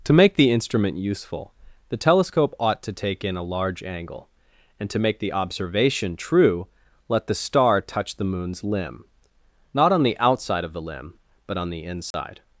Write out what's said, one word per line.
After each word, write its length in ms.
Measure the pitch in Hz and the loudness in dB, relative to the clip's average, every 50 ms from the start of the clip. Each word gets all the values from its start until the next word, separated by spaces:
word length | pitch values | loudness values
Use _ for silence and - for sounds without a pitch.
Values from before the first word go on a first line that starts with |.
| - | 4
To 80 | - 151 | 6 6
make 220 | 160 190 202 - | 8 8 6 6
the 160 | - 143 123 | 4 4 4
Instrument 460 | 117 113 - - - 113 101 98 67 | 4 2 0 0 0 0 0 0 -2
useful, 560 | 87 98 101 101 - - - - - - - _ _ - - - _ _ _ | -2 -4 -4 -4 -4 -6 -10 -10 -10 -10 -14 _ _ -20 -20 -20 _ _ _
the 80 | - | -8
Telescope 580 | 110 - 160 170 190 180 - - 165 147 - - - | 0 2 4 4 4 2 2 2 0 0 0 0 -2
ought 220 | 117 110 104 - - | 0 0 0 -2 -6
to 80 | - | -10
take 320 | 98 - - 101 95 - - | -8 -4 -4 -4 -4 -4 -4
in 140 | 98 92 | -6 -4
a 60 | 90 87 | -4 -6
large 400 | 87 90 92 95 95 90 - - | -4 -4 -2 -2 -2 -4 -6 -10
Angle: 460 | 92 90 85 85 - - - - _ _ _ _ _ _ _ _ _ _ _ | -10 -10 -10 -10 -10 -12 -14 -16 _ _ _ _ _ _ _ _ _ _ _
And 100 | 107 104 | -8 -4
to 100 | - 110 | -2 0
make 200 | 110 110 104 _ | 0 0 0 _
the 120 | 107 95 | -4 -4
Observation 840 | - 95 92 90 - - 98 87 90 104 123 139 - - 113 92 85 | -2 -2 -4 -4 -4 -6 -6 -2 0 2 2 2 2 0 -4 -6 -6
true, 520 | - - - 160 180 175 113 87 85 98 _ _ _ _ _ _ _ _ | -8 -4 0 4 4 6 4 4 0 -6 _ _ _ _ _ _ _ _
let 200 | - 117 113 - | -2 -2 -2 0
the 80 | - 104 | -2 -4
Star 460 | - - - - 143 127 120 104 98 | -4 -4 0 2 4 4 4 4 2
touch 340 | - - - 107 101 - - | 0 -2 -6 -6 -6 -6 -6
the 80 | - 101 | -4 -4
Moon's 400 | 95 92 90 90 90 90 - - | -4 -2 -4 -4 -6 -8 -6 -6
Limb, 420 | 101 104 98 87 69 57 - - _ _ _ _ _ _ _ _ _ _ _ _ _ - | -4 -4 -4 -4 -8 -10 -14 -20 _ _ _ _ _ _ _ _ _ _ _ _ _ 0
not 180 | 135 151 175 | 2 4 4
on 120 | 190 175 143 | 4 4 2
the 140 | 120 - | 2 2
Outside 460 | - 117 123 131 123 - - 98 87 85 | 4 4 2 2 2 0 -2 -2 -2 -2
of 100 | 80 80 | -6 -8
the 80 | 87 | -8
Limb, 320 | 80 82 76 65 65 87 - _ _ _ _ _ _ | -8 -8 -10 -10 -12 -16 -18 _ _ _ _ _ _
but 120 | - - | -6 -4
on 120 | 90 87 87 | -4 -4 -4
the 140 | 85 82 80 | -6 -8 -8
Inside. 580 | 87 90 87 85 - - 85 - - - - _ _ _ _ | -8 -8 -8 -8 -8 -8 -8 -8 -8 -14 -20 _ _ _ _